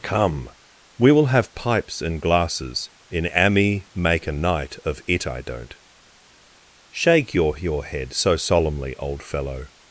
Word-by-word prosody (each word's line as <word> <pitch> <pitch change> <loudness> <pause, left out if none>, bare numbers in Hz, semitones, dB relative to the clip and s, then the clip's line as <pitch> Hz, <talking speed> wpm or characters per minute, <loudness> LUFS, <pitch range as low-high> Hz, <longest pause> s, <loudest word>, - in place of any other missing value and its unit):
"Come, 95 - -1 0.5
we 125 +4 +7
will 150 0 +6
have 130 -3 +2
pipes 120 -3 -2
and 80 -2 -5
glasses 85 -7 0 0.2
in 85 -1 -2
ami 100 +2 +3
make 85 -4 0
a - - -4
night 80 +1 -3
of - - -5
It 90 0 0
I - - -7
Don't - - -12 1.1
shake 165 -7 +3
your 75 -1 +1
your 80 -5 -4
head 65 -1 -8
so - - +3
solemnly, 75 -6 +1
old 70 0 -7
fellow. 70 -2 -7
85 Hz, 145 wpm, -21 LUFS, 70-100 Hz, 1.1 s, we